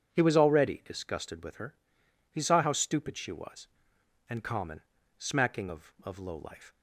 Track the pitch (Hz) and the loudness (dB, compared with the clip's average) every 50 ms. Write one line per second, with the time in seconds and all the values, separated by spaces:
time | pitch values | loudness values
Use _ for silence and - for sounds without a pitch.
0 | _ _ _ - 165 165 151 160 151 151 147 151 139 - - - _ - - - | _ _ _ 4 4 6 8 8 6 8 8 6 4 4 0 -10 _ -14 -12 -12
1 | - - - 82 - - 85 82 82 78 - - 104 147 _ _ _ _ _ _ | -6 -6 -6 -6 -6 -10 -12 -12 -12 -14 -12 -12 -12 -12 _ _ _ _ _ _
2 | _ _ _ _ _ _ _ 156 143 - 170 165 160 151 139 - - - - 151 | _ _ _ _ _ _ _ -6 2 4 4 4 4 2 0 -2 -2 -2 -2 -4
3 | - 139 - - - 104 85 - - - - - - _ _ _ _ _ _ _ | -4 -6 -10 -10 -10 -10 -10 -10 -12 -14 -16 -20 -20 _ _ _ _ _ _ _
4 | _ _ _ _ _ _ 120 117 - - 123 104 92 80 78 78 _ _ _ _ | _ _ _ _ _ _ -10 -8 -6 -4 -4 -4 -4 -6 -10 -14 _ _ _ _
5 | _ _ _ _ - - - 139 127 120 - - 101 90 82 82 - - _ _ | _ _ _ _ -8 -2 0 2 0 0 0 -6 -8 -8 -8 -12 -14 -20 _ _
6 | - 98 95 98 95 92 82 76 - - - - - - _ _ | -12 -12 -12 -10 -10 -10 -10 -10 -12 -14 -16 -18 -20 -20 _ _